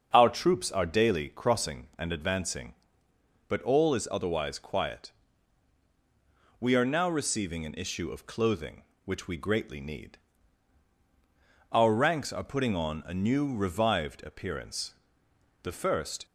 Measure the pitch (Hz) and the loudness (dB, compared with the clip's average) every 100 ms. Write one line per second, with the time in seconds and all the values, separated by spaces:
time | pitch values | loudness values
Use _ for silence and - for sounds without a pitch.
0 | _ 120 120 - 175 180 - 98 87 107 | _ 8 8 6 2 2 0 -2 2 4
1 | 113 87 71 - 120 113 - 65 - - | 4 4 -2 -2 0 0 -2 -8 -14 -8
2 | 85 85 85 92 87 71 60 _ _ _ | -6 -2 -2 -2 -4 -8 -10 _ _ _
3 | _ _ _ _ _ 107 - 139 160 120 | _ _ _ _ _ -4 2 4 4 0
4 | - 98 92 80 71 - - 98 76 58 | -2 -4 -2 -2 -2 -6 -4 -2 -2 -6
5 | - _ _ _ _ _ _ _ _ _ | -16 _ _ _ _ _ _ _ _ _
6 | _ _ _ _ _ _ 120 127 123 156 | _ _ _ _ _ _ 2 2 2 0
7 | 180 156 - 110 95 82 78 73 90 - | 0 -2 -2 -2 -4 -4 -6 -8 -8 -6
8 | 82 - - - 113 95 69 52 _ _ | -6 -8 -10 0 0 0 -4 -12 _ _
9 | - 92 - 85 87 107 - 71 69 69 | -8 -8 -6 -8 -2 -2 -2 -10 -10 -10
10 | - - _ _ _ _ _ _ _ _ | -14 -20 _ _ _ _ _ _ _ _
11 | _ _ _ _ _ _ _ 117 113 110 | _ _ _ _ _ _ _ 4 6 6
12 | 151 160 - 98 90 139 127 90 80 78 | 2 2 -4 -8 -6 -2 0 0 0 -4
13 | - 90 104 139 147 117 98 85 113 95 | -6 -2 2 2 0 -2 -2 2 2 2
14 | 73 - - - 95 71 58 - - _ | -2 -8 -16 -10 -8 -6 -8 -10 -10 _
15 | _ _ _ _ _ _ 90 - 190 117 | _ _ _ _ _ _ -10 -4 -2 -2
16 | 71 - - | -4 -10 -12